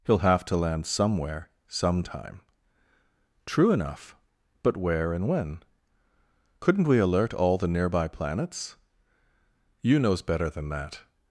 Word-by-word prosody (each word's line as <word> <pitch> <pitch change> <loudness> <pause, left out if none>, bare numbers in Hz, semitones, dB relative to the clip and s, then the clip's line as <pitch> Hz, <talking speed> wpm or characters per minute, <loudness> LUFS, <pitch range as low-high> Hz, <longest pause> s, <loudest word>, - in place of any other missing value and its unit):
He'll 110 -4 +4
have 90 -2 +4
to 90 - -1
land 80 -1 -2
somewhere, 85 -6 -1 0.2
sometime." 90 -1 -3 1.0
"True - - +4
enough - - -3 0.5
but - - +2
where 85 -2 -1
and 90 +5 -3
when?" 80 -3 -2 1.0
"Couldn't 180 -1 +3
we 130 -4 +6
alert 95 +3 +2
all 90 +1 +3
the 90 - -2
nearby 85 -1 0
planets?" - - -6 1.0
"You 135 +6 +5
knows 100 -9 +2
better 85 -2 -1
than 75 -1 -9
that. 75 -1 -8
90 Hz, 125 wpm, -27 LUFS, 80-100 Hz, 1.0 s, we